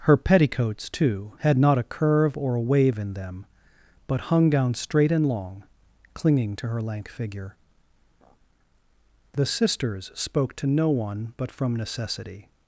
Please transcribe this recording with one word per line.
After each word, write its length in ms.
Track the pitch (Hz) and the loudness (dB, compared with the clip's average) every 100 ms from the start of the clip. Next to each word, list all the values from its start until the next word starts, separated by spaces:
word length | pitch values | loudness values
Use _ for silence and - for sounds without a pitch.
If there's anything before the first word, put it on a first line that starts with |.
Her 120 | - 143 | 6 4
petticoats, 720 | - 185 147 - 117 104 - | 6 4 4 2 -2 -4 -10
too, 440 | - 143 98 107 - | 0 0 0 -8 -2
had 180 | 156 131 | 2 4
not 180 | 143 135 | 4 4
a 60 | |
curve 540 | 117 - 151 151 156 135 | -2 -2 2 2 2 0
or 180 | 135 | -2
a 60 | 120 | -2
wave 380 | 117 143 135 110 | 2 4 4 2
in 160 | 101 | -6
them, 320 | 98 92 92 101 _ _ _ _ _ - | -8 -10 -12 -16 _ _ _ _ _ -6
but 240 | 131 - | -6 0
hung 180 | 165 165 | 2 4
down 260 | 143 127 | 4 0
straight 360 | 117 - 151 151 | -2 -2 2 2
and 160 | 165 147 | 2 0
long, 380 | 110 92 95 - _ _ _ _ | -2 -8 -14 -20 _ _ _ _
clinging 400 | - 165 143 107 101 | -2 2 2 0 -4
to 120 | 117 | -6
her 120 | 117 | -6
lank 280 | 110 107 101 | -6 -8 -10
figure. 480 | - 113 101 95 _ _ _ _ _ _ _ _ _ _ _ _ _ _ _ _ _ _ | -8 -8 -8 -12 _ _ _ _ _ _ _ _ _ _ _ _ _ _ _ _ _ _
The 140 | - 135 | -2 -2
sisters 680 | - 220 - 120 98 - | 0 0 0 -4 -6 -10
spoke 400 | - - 151 131 - | -10 -4 -2 -2 -4
to 100 | 139 | -2
no 220 | 147 160 | 0 2
one 440 | 135 104 101 113 - | 0 -2 -6 -10 -8
but 140 | 127 | -10
from 240 | - 127 | -4 -4
necessity. 760 | 117 110 - 110 - 98 92 - _ | -4 -6 -8 -8 -8 -10 -16 -20 _